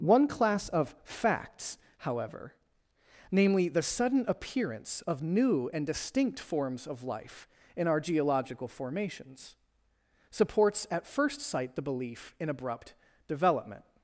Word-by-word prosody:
One 245 +9 +8
class 215 -7 +2
of 155 -7 0
facts, - - -1 0.2
however, - - -6 0.7
namely, 195 -2 +5
the 165 -1 +2
sudden 250 - +2
appearance 195 - -3
of 165 -5 -2
new 180 - +3
and 150 -2 -2
distinct 255 - 0
forms 135 -4 -3
of 130 -4 -9
life 130 -1 -9 0.3
in 175 - 0
our 155 -2 +4
geological 140 -6 0
formations 135 - -7 0.7
supports 210 -1 +3
at 170 0 -2
first 285 0 0
sight 130 - -3
the - - -3
belief 125 -4 -6
in 165 - -3
abrupt 130 -5 -6 0.3
development. - - +1
165 Hz, 125 wpm, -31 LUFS, 130-210 Hz, 0.7 s, One